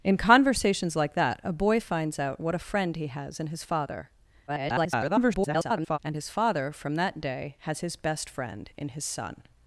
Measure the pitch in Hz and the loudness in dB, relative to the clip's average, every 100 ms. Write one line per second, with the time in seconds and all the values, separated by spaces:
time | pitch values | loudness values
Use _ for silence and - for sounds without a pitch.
0 | 190 190 196 247 269 247 208 196 175 156 | 4 4 8 8 8 4 2 2 0 0
1 | 147 - 139 - - 156 202 226 - 165 | 0 2 2 0 -4 0 4 2 2 -2
2 | 156 151 139 131 165 170 - 208 180 160 | -2 -2 -4 -2 -4 -4 -2 0 0 -2
3 | 151 139 139 143 156 160 - 165 143 90 | -6 -8 -10 -6 -6 -6 -2 -2 -2 -6
4 | - _ _ _ - 147 135 135 165 120 | -12 _ _ _ -8 -4 -2 0 0 0
5 | 131 233 240 185 190 151 147 117 160 151 | 2 2 2 0 0 0 0 -2 -2 -4
6 | 160 151 - - 233 151 135 151 - 151 | -4 -6 -4 0 0 0 -4 -6 -4 -2
7 | 185 160 147 131 147 - - 156 175 - | -2 -2 -6 -6 -8 -8 -8 -6 -6 -4
8 | 156 156 - - 120 104 - - 147 147 | -4 -4 -8 -8 -8 -8 -14 -10 -10 -6
9 | - - 104 - - _ | -8 -6 -8 -10 -18 _